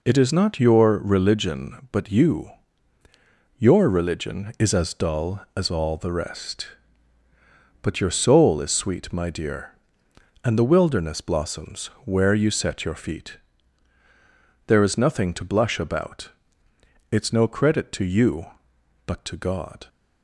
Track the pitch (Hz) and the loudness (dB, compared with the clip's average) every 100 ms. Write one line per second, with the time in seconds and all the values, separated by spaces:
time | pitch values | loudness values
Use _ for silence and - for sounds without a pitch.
0 | - 131 131 160 214 - 120 113 110 104 | 2 2 2 2 0 2 6 6 6 2
1 | 101 98 95 107 104 69 67 - - 104 | 2 2 4 2 -2 -6 -10 -16 -6 -6
2 | - 101 165 82 64 - _ _ _ _ | 0 2 2 0 -8 -20 _ _ _ _
3 | _ _ _ _ _ _ 107 190 170 90 | _ _ _ _ _ _ 6 6 4 2
4 | 87 82 - - 101 - 107 95 85 - | 0 -4 -6 -10 -12 -2 0 0 -2 -4
5 | 87 78 82 98 - - 90 85 78 80 | -4 -2 -4 -8 -10 -8 -6 -4 -4 -4
6 | 90 87 - - - - - - _ _ | -6 -6 -6 -12 -14 -14 -16 -18 _ _
7 | _ _ _ _ _ _ _ _ - - | _ _ _ _ _ _ _ _ -8 -4
8 | 95 - - 151 139 76 73 - 104 90 | -4 0 4 6 6 2 -4 -4 -4 -8
9 | - 87 87 80 76 69 - _ _ _ | -8 -6 -6 -6 -8 -8 -14 _ _ _
10 | _ _ _ _ 127 113 120 180 170 117 | _ _ _ _ -2 0 4 4 4 0
11 | 80 76 - 82 76 - 78 - - _ | -4 -8 -4 -4 -4 -10 -14 -14 -16 _
12 | - 95 95 107 107 - 87 - - 78 | -4 2 2 2 0 0 -4 -4 -8 -8
13 | - 80 - - _ _ _ _ _ _ | -10 -10 -12 -20 _ _ _ _ _ _
14 | _ _ _ _ _ _ - 107 101 - | _ _ _ _ _ _ 2 4 4 2
15 | 135 - 90 85 90 98 120 - 80 80 | 0 0 -4 -6 -2 0 0 -4 -6 -6
16 | - - - _ _ _ _ _ _ _ | -8 -14 -20 _ _ _ _ _ _ _
17 | _ 107 - 113 113 - 143 156 - - | _ -4 0 2 0 2 0 0 -6 -6
18 | 92 98 120 76 - _ _ _ _ _ | -2 2 2 0 -12 _ _ _ _ _
19 | - 87 - 80 92 92 - - - _ | -10 -10 -10 -8 -6 -6 -8 -16 -20 _
20 | _ _ | _ _